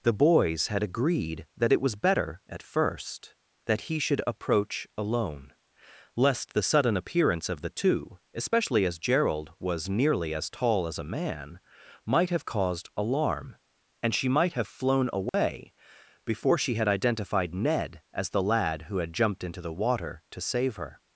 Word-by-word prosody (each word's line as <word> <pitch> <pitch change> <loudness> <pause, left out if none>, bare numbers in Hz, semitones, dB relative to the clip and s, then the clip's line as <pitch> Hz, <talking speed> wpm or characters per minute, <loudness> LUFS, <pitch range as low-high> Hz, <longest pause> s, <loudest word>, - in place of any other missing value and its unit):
The 115 - +4
boys 105 - +5
had 100 -2 -1
agreed 105 - -1
that 115 0 +2
it - - +6
was 135 -4 +1
better, 105 - +1
at - - -11
first, - - -3 0.3
that 110 -1 +2
he 160 -1 -3
should 145 -1 +1
approach 105 -2 0
alone; 100 - -3 0.6
lest 130 +1 +2
the - - +2
sudden 125 -9 +4
appearance 90 - +1
of - - -4
the - - -4
two, - - 0 0.2
especially 120 - +2
as 90 -2 -1
Gerald 80 - +1
was 90 0 -3
nearly 100 - +2
as 80 -1 -3
tall 110 -8 +1
as 80 - -5
a - - -7
man, - - -5 0.4
might 170 +10 +2
have 170 - -1
caused 90 -4 -2
alarm; 130 +3 -1 0.4
and 115 -2 +1
she 130 - +1
might 150 +7 +3
have - - -2
flown 130 0 +1
away, 95 -1 -1 0.5
before - - +2
she - - 0
had 110 -1 0
identified 100 -4 +1
Ned 95 - -1
as - - -4
the 100 - +2
lad 95 -7 0
who 100 - -3
had 85 -2 -3
jumped 105 +1 +1
into 90 0 -7
the 85 -2 -6
water 105 -3 -2
to 90 - -10
save 125 +4 0
her. - - -9
105 Hz, 165 wpm, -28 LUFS, 90-130 Hz, 0.6 s, it